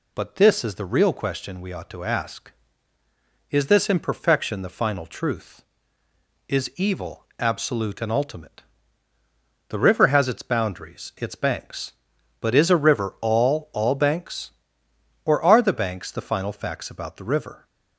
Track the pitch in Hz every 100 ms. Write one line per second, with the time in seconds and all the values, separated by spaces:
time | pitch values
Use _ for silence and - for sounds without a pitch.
0 | _ - 98 - 208 - 110 95 92 123
1 | 196 - 101 85 - 90 90 87 85 90
2 | 92 113 76 - - _ _ _ _ _
3 | _ _ _ _ _ 143 143 202 - 185
4 | - 123 - 156 - 98 92 - 110 95
5 | 82 - 165 98 - - _ _ _ _
6 | _ _ _ _ - 139 127 - 202 147
7 | 87 - _ - 120 113 - 120 107 98
8 | 110 117 143 87 82 - _ _ _ _
9 | _ _ _ _ _ _ _ 104 143 226
10 | 170 143 127 110 - 117 110 90 82 82
11 | - - 113 - 139 98 _ - - _
12 | _ _ _ _ 113 123 165 175 147 139
13 | 95 _ 113 110 123 156 147 107 113 139
14 | 147 170 170 - - _ _ _ _ _
15 | _ _ - 151 165 226 214 120 95 92
16 | - - - 101 98 - 90 82 - 90
17 | 82 - 95 147 - - _ _ _